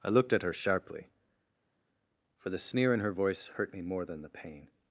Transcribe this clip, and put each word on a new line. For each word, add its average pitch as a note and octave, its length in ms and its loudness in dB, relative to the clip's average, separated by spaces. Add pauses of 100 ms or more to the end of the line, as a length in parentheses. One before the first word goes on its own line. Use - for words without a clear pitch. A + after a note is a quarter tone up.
I G2 60 -2
looked B2 240 6
at G2 80 4
her F2+ 120 0
sharply, F2 560 -2 (1300)
for - 140 -6
the F#2 80 -4
sneer B2+ 340 2
in A2 80 2
her G#2 120 0
voice F#2+ 340 0
hurt - 260 -6
me G2 80 -10
more F2+ 240 -4
than D#2+ 160 -10
the D2+ 80 -14
pain. D2 400 -16 (220)